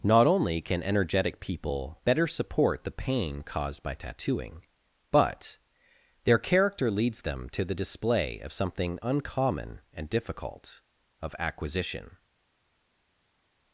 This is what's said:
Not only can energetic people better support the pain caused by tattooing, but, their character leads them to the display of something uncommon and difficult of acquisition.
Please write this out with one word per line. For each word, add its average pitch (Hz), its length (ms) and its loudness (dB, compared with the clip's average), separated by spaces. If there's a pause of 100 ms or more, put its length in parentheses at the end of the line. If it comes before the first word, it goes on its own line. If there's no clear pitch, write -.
Not 113 220 8
only 127 360 2
can 87 200 -2
energetic 95 580 0
people 71 640 -4
better 135 200 2
support - 600 0
the - 120 -6
pain 85 460 -2
caused 71 400 -4
by 69 100 -4
tattooing, 65 720 -6 (460)
but, - 480 2 (640)
their 117 160 6
character 185 500 2
leads 113 320 0
them 65 280 -6
to - 140 -2
the 90 120 -2
display 85 640 0
of 62 140 -6
something 87 500 -2
uncommon 123 760 -2 (120)
and 80 160 -8
difficult - 760 -6 (380)
of 80 200 -8
acquisition. 80 760 -4 (1600)